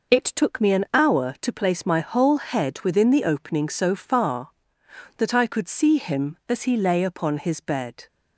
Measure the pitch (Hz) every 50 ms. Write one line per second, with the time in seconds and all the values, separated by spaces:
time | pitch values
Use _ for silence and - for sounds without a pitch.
0 | _ _ 254 254 _ - _ - 302 - - - 220 202 196 190 196 - - -
1 | 302 302 196 139 127 127 131 - - - - - 202 185 180 - - 185 165 160
2 | 151 - - 240 254 277 302 277 - - - 226 151 135 131 - - 190 160 202
3 | 220 240 262 294 - 165 151 139 _ - 170 151 151 151 - - 190 175 196 190
4 | - - 220 247 220 151 127 120 127 - _ _ _ _ _ _ _ _ - -
5 | - - _ - 233 - 247 240 240 233 - 220 185 - - - 311 302 311 277
6 | - - 147 135 139 143 160 _ _ - 240 - - 254 247 226 190 180 175 175
7 | 185 185 - - 180 151 147 143 - 175 160 - _ - 151 135 127 120 - -
8 | - _ _ _ _ _ _